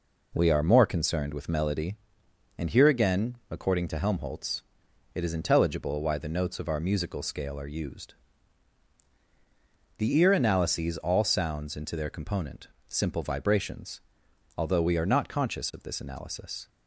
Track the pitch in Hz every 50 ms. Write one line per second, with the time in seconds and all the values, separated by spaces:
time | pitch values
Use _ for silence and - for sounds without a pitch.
0 | _ _ _ _ _ _ - 82 87 82 76 76 78 82 110 127 110 - - 85
1 | 78 - - 78 71 73 69 73 - - 82 78 78 76 76 78 78 87 107 _
2 | _ _ _ _ _ _ _ _ _ _ _ - 85 80 82 120 139 151 135 117
3 | 110 95 92 92 110 120 123 - _ _ - - - 95 92 90 87 80 85 76
4 | 90 104 101 80 71 67 71 - - - - - _ _ _ _ _ _ _ _
5 | _ _ _ 92 85 85 80 82 78 - 139 143 98 78 71 85 - 71 73 73
6 | 76 78 76 73 73 78 80 90 92 87 - - 82 76 78 76 80 92 104 95
7 | 87 - - 73 71 - - - 71 69 71 69 71 73 73 80 78 67 58 -
8 | - - - _ _ _ _ _ _ _ _ _ _ _ _ _ _ _ _ _
9 | _ _ _ _ _ _ _ _ _ _ _ _ _ _ _ _ _ _ _ -
10 | 107 117 139 151 175 185 202 175 123 110 98 92 87 82 - - 82 82 82 85
11 | - 82 90 101 110 - - - 87 80 78 76 76 76 - 76 76 - - 78
12 | 76 73 - - 78 - 104 98 82 67 - - - - _ _ _ - - -
13 | 107 87 - 82 76 - 67 71 67 101 107 101 - - - - 85 - - -
14 | _ _ _ _ _ _ _ _ _ _ _ - 82 78 92 85 82 87 85 82
15 | 82 92 123 143 - - - 147 135 117 - 69 - - - - - - - -
16 | - 69 67 69 - - - - - - - - - _ _ _ _